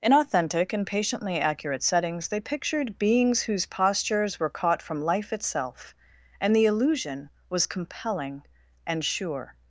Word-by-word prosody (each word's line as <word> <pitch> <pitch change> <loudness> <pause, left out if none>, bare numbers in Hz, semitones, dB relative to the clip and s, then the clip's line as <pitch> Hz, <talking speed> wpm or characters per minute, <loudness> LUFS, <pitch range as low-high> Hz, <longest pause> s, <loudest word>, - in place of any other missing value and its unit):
In 230 +5 +6
authentic 180 - +3
and 205 -2 -1
patiently 205 -3 -1
accurate 145 -3 -1
settings 170 -1 +1
they 210 - -2
pictured 285 -2 -3
beings 240 +3 +4
whose 200 -5 0
postures 200 +1 +1
were 155 -2 0
caught 170 +2 0
from 155 -3 -6
life 190 +6 0
itself, 220 -1 -4 0.5
and 205 +2 +3
the 220 0 +6
illusion 215 - +1 0.2
was 180 -1 +2
compelling 175 -6 -6 0.4
and 160 -2 -1
sure. 145 - -3
195 Hz, 140 wpm, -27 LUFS, 165-220 Hz, 0.5 s, In